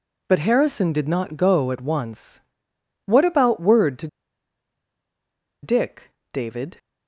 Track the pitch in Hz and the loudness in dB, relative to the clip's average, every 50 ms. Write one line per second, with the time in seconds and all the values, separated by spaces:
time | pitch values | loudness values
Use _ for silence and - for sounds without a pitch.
0 | _ _ _ _ _ _ 190 160 147 202 233 254 302 294 - - 190 165 147 151 | _ _ _ _ _ _ 0 0 2 0 2 2 2 0 0 -2 -2 0 0 -2
1 | 139 143 170 180 185 - 156 139 180 190 190 156 131 127 131 120 123 139 160 147 | -2 -2 -2 -2 -4 -6 -4 0 2 2 2 2 0 -2 -4 -6 -4 -4 -4 -4
2 | 120 113 110 - - - - - _ _ _ _ _ _ _ _ _ _ _ _ | -4 -8 -12 -16 -18 -20 -20 -20 _ _ _ _ _ _ _ _ _ _ _ _
3 | _ - 208 269 339 359 349 294 254 240 226 - 170 190 226 233 185 147 127 - | _ 2 2 4 4 4 2 2 2 2 0 0 2 4 4 4 4 0 -2 -6
4 | - 151 _ _ _ _ _ _ _ _ _ _ _ _ _ _ _ _ _ _ | -12 -14 _ _ _ _ _ _ _ _ _ _ _ _ _ _ _ _ _ _
5 | _ _ _ _ _ _ _ _ _ _ _ _ - - 233 247 151 - _ - | _ _ _ _ _ _ _ _ _ _ _ _ -4 -2 0 0 0 -4 _ -20
6 | - _ _ _ _ _ - 139 120 113 113 120 131 170 - _ _ _ _ _ | -20 _ _ _ _ _ -8 -8 -8 -6 -6 -8 -10 -10 -12 _ _ _ _ _
7 | _ | _